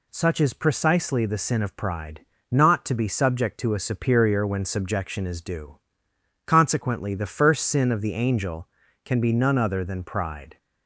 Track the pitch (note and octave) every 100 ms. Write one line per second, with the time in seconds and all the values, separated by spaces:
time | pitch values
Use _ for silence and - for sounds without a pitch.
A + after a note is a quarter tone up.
0 | _ - E3 - C#3+ - D#3 - D#3+ F3
1 | - B2+ A2 G#2 - A#2 G#2 - G2+ E2
2 | D#2 D#2 _ _ _ B2+ D#3 F3 - A#2
3 | G#2+ - C3+ B2 A2+ - A#2 G#2 - A2+
4 | - A#2+ A2 G2+ G#2 G2 F#2+ G#2+ F#2+ G#2
5 | F#2 - F#2 E2+ - E2+ C#2+ C#2+ _ _
6 | _ _ _ _ - D#3+ D#3 C3 B2+ A2+
7 | G2+ G2 G#2 - D3 D3+ - C#3+ B2+ A2
8 | G#2+ F2 B2 A#2+ F#2+ E2 - _ _ _
9 | - B2 A#2 A#2 C3+ C3+ A2 F#2+ F#2 F#2
10 | F2+ G#2 E2+ D2+ C#2 - _ _